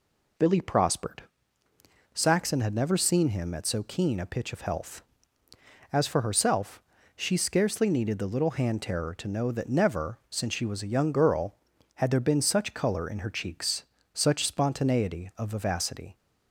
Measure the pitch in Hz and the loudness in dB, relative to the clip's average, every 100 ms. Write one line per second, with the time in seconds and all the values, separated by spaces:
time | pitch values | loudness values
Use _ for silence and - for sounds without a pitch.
0 | _ _ _ _ 165 190 - 113 87 - | _ _ _ _ 4 4 2 2 2 0
1 | - - - _ _ _ _ _ - _ | -6 -10 -20 _ _ _ _ _ -20 _
2 | _ - 160 170 - 143 110 104 143 185 | _ 0 4 4 2 0 0 0 2 2
3 | - 175 156 98 87 82 - 107 101 - | 4 4 4 0 -4 -4 -2 -4 -4 0
4 | 180 104 110 123 - - - 82 - - | 0 0 -4 -6 -6 -6 -4 -4 -8 -18
5 | _ _ _ _ _ - - - - 143 | _ _ _ _ _ -20 -20 -20 -2 0
6 | 143 151 117 104 233 104 104 - _ _ | 2 0 2 2 2 2 -2 -14 _ _
7 | _ - - 180 - 180 208 - 220 143 | _ -10 -2 -2 2 2 0 2 2 2
8 | 107 101 98 120 160 - 123 110 - 87 | 0 0 -2 0 0 0 0 0 -2 -4
9 | 80 85 101 104 123 117 - 135 202 98 | -4 -6 -4 -2 -2 -2 0 2 2 0
10 | 78 113 _ - 117 - 113 101 101 123 | -6 -8 _ -6 -4 -4 -4 -4 -2 0
11 | 156 139 156 80 87 _ _ _ _ - | 0 2 2 2 -4 _ _ _ _ -4
12 | 131 131 123 147 - 202 208 - 127 90 | 0 2 2 2 2 0 -2 -2 -2 -2
13 | 80 92 101 - 92 82 - - - _ | -4 -6 -6 -6 -8 -6 -6 -6 -10 _
14 | _ - 151 147 - - 143 135 135 127 | _ 0 2 2 -2 0 0 2 2 2
15 | 98 85 95 - 107 107 101 87 - - | 0 -4 -10 -8 -6 -2 -2 -2 -2 -6
16 | 92 - _ _ _ | -16 -20 _ _ _